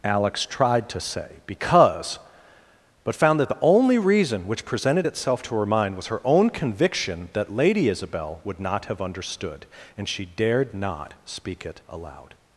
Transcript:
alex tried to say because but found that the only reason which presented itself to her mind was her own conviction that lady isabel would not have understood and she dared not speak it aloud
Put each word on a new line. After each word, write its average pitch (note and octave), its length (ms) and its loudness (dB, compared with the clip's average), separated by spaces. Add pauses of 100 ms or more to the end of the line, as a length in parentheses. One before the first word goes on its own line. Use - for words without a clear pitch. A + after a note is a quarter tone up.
alex G#2 420 0
tried A#2+ 440 2
to F#2 100 -8
say - 460 -10
because G2+ 720 4 (840)
but A#2 120 -4
found D#3 240 4
that C3 100 0
the - 140 -4
only A#3+ 360 6
reason F#3 480 2
which G#2+ 180 -4
presented D3+ 440 0
itself C3 380 -2
to A#2+ 120 -6
her G#2 100 0
mind G#2 300 0
was F#2 120 -10
her A2 160 -6
own F3+ 260 4
conviction G2+ 840 -2
that G#2 180 -2
lady D#3+ 360 2
isabel E2 560 -4
would F2+ 160 -8
not F#2+ 260 -4
have G#2 140 -8
understood F2+ 680 -8 (300)
and G2+ 120 -8
she - 180 -8
dared A2+ 480 0
not F#2 400 -6 (100)
speak - 420 -12
it - 220 -12
aloud D2 460 -16 (240)